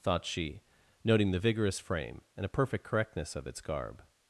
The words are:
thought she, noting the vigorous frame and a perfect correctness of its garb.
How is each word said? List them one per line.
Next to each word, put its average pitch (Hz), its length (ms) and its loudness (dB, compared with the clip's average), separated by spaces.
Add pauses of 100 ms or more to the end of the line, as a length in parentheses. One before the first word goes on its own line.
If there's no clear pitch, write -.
thought 87 240 0
she, 80 360 -6 (420)
noting 107 280 6
the 92 80 2
vigorous 107 420 2
frame 67 440 -6 (120)
and 98 100 -4
a 95 40 -4
perfect - 360 -2
correctness - 520 -2
of 69 100 -8
its - 140 -10
garb. 64 440 -6 (260)